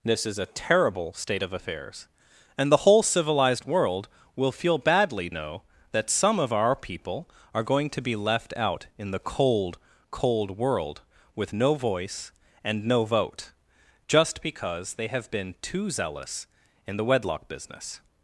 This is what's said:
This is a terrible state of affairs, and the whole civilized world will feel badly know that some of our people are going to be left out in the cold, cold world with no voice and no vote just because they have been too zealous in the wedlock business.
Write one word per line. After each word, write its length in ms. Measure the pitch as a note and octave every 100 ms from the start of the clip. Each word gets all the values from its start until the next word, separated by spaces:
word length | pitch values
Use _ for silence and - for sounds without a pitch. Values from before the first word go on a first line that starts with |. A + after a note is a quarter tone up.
This 220 | A#2 A2
is 140 | A2+ G2+
a 80 | F#2
terrible 640 | - - F3 C#3+ F#2 E2
state 300 | - - G2
of 100 | F#2+
affairs, 540 | F#2 - D#2 C2+ - - _ _ _ _ -
and 140 | C#3
the 120 | D3
whole 200 | - G#3+
civilized 640 | G#3+ F3+ D#3 D3 C3 B2
world 420 | - F3 A#2+ F#2 - _ _
will 160 | - C3+
feel 280 | - E3+ D#3+
badly 500 | - F3+ G#3 G#2 F2
know 340 | E2 D2+ E2+ _ _ _
that 160 | A2 A2
some 320 | - G3 G#3+
of 100 | C3
our 240 | A2 A2+
people 540 | C3+ - F2 - G#2+ - - -
are 80 | A2+
going 260 | A2+ C#3 D3
to 100 | -
be 160 | B2 G#2+
left 360 | G#2 A2+ - -
out 300 | G#2+ E2 - -
in 120 | G2+
the 100 | F#2+
cold, 580 | - - C3+ A2 F#2 - _ _ _
cold 460 | - B2+ A2+ G2+ G2
world 460 | C3 A2+ D2+ D2 _ _ _ -
with 160 | G2+
no 220 | G#2+ C3
voice 580 | D3+ B2 F#2 F#2+ - - _ _ _
and 200 | - G#2+
no 200 | A2 B2
vote 480 | A2 A2+ F#2 - - _ _ _ _ _ -
just 340 | D3+ D#3+ -
because 540 | D#3+ - F#2 F2 F#2+
they 120 | - A2+
have 240 | C3 G#2+
been 240 | G#2+ F#2 -
too 280 | - F3+ G#3
zealous 560 | C#3 E2+ D2 C2+ - - _ _ _ -
in 100 | G2+
the 80 |
wedlock 440 | A2+ C3 G2+ D#2 -
business. 520 | C#2 - - - - _ _